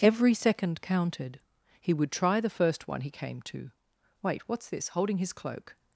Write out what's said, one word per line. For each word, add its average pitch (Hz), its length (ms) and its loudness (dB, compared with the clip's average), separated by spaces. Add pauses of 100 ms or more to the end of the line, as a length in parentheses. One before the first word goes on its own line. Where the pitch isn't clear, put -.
Every 226 320 6
second 185 480 0
counted; 170 600 -2 (380)
he - 140 0
would 151 180 2
try 190 300 2
the 220 80 -2
first - 380 0
one 135 140 -6
he 139 100 -8
came 123 320 -10
to. 127 260 -12 (540)
Wait - 260 -2
what's 233 180 -6
this - 220 -8
holding 196 300 -2
his 180 120 -4
cloak? - 440 -12 (200)